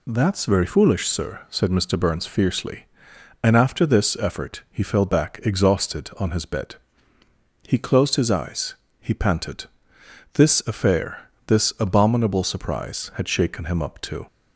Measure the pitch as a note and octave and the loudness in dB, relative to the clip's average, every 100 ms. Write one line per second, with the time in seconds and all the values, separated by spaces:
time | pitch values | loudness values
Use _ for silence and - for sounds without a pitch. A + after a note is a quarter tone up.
0 | - A2+ D#3+ - - F#2+ E2+ G3 G#3 F2+ | -4 0 0 0 0 2 4 4 4 2
1 | - - D2+ - - - F#2+ F2+ - F2 | -2 -4 -6 -10 -12 -2 0 0 0 0
2 | E2+ D#2+ - - F#2+ - - - _ _ | 0 -2 -4 0 0 -2 -10 -12 _ _
3 | - - - _ A#2 A2+ C3 - E3 A2+ | -20 -20 -20 _ 4 4 4 2 4 4
4 | - - F2+ - C#2 - _ - G2+ G#2 | 2 -2 -4 -4 -10 -12 _ -6 0 0
5 | G2 F2 D2+ - A#2 F#2+ G2 G2 - D#2 | 2 0 -2 -4 -4 2 4 4 -2 -8
6 | - - F#2 E2 - D2 - - _ _ | -12 -6 -4 -4 -4 -8 -8 -16 _ _
7 | _ _ _ _ _ _ - B2 - C3 | _ _ _ _ _ _ -4 -2 2 2
8 | C#3+ - A#2 F#2 A#1+ - - - _ _ | 4 0 0 0 -2 -10 -10 -12 _ _
9 | - G#2+ G#2+ E2 - C2+ - _ _ _ | -6 0 0 0 -4 -12 -18 _ _ _
10 | - - _ - D#3 - - - G#2+ E2+ | -20 -20 _ 4 4 4 -4 0 2 2
11 | - - - _ - A2 - - G2+ G#2 | -2 -12 -20 _ 0 2 2 -2 0 4
12 | G#2+ A#2+ A2+ F#2+ F#2 - - D2 A1+ - | 4 2 2 0 -2 -6 -6 -6 -6 -10
13 | - - - - E2+ - E2+ F2 D2+ - | -10 -8 -4 0 0 -2 -4 -4 -4 -8
14 | - D2+ - _ _ | -10 -10 -10 _ _